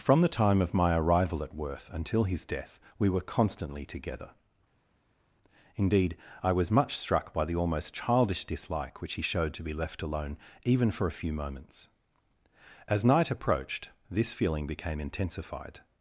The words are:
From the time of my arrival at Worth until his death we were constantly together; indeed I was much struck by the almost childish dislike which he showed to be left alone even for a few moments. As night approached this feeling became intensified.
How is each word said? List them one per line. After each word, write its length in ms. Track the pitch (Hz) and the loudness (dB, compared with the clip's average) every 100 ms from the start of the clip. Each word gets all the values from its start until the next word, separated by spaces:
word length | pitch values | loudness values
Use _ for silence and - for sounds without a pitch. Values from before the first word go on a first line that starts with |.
From 200 | - 143 | 4 4
the 160 | 170 - | 4 4
time 260 | 107 98 | 4 4
of 100 | 87 | 4
my 240 | 92 87 85 | 2 4 4
arrival 460 | 80 87 90 78 | 4 4 2 -2
at 100 | 73 | -6
Worth 340 | 76 73 69 - | -6 -8 -8 -10
until 300 | 80 80 113 | -8 -2 0
his 200 | 98 85 | 0 -2
death 360 | - 67 - - - _ | -4 -8 -8 -20 -20 _
we 100 | 101 | 2
were 220 | 90 - | 2 -2
constantly 560 | - 107 - 73 71 | 0 2 0 -6 -8
together; 460 | 71 73 85 - - _ _ _ _ _ _ _ _ _ _ _ _ _ _ - | -10 -10 -8 -10 -12 _ _ _ _ _ _ _ _ _ _ _ _ _ _ 0
indeed 420 | 98 98 90 82 - - | 4 4 2 -2 -16 -2
I 120 | 92 | 2
was 180 | 90 87 | 2 4
much 240 | 110 143 - | 2 2 -4
struck 380 | - 85 - | 0 0 0
by 100 | 82 | -2
the 120 | 78 85 | 0 0
almost 380 | 87 78 - | 0 -2 -4
childish 520 | - - 120 117 92 - | -8 0 2 2 0 -4
dislike 560 | 78 - 78 67 - | -8 -6 -6 -6 -10
which 140 | 87 - | -8 -6
he 60 | |
showed 300 | 80 92 80 73 | -4 -2 -2 -4
to 80 | |
be 100 | 80 | -8
left 280 | 76 80 - | -6 -6 -6
alone 360 | 80 76 73 73 - - | -4 -4 -6 -10 -14 -6
even 260 | 120 127 117 | 0 4 2
for 160 | - 90 | 2 -2
a 120 | - | -2
few 160 | 85 | -4
moments. 560 | 76 71 67 65 - - _ _ _ _ _ _ _ - - - | -4 -4 -8 -12 -16 -16 _ _ _ _ _ _ _ -20 -20 -2
As 160 | 104 | 2
night 260 | 117 151 165 | 6 4 2
approached 600 | 120 - 73 65 - - _ _ | -2 0 0 -2 -10 -12 _ _
this 220 | 95 113 | -2 -2
feeling 340 | - 95 78 71 | 0 0 0 -2
became 320 | 76 - 76 | -6 -6 -6
intensified. 840 | 73 - 90 - - - - - _ _ | -6 -4 -4 -4 -8 -10 -12 -18 _ _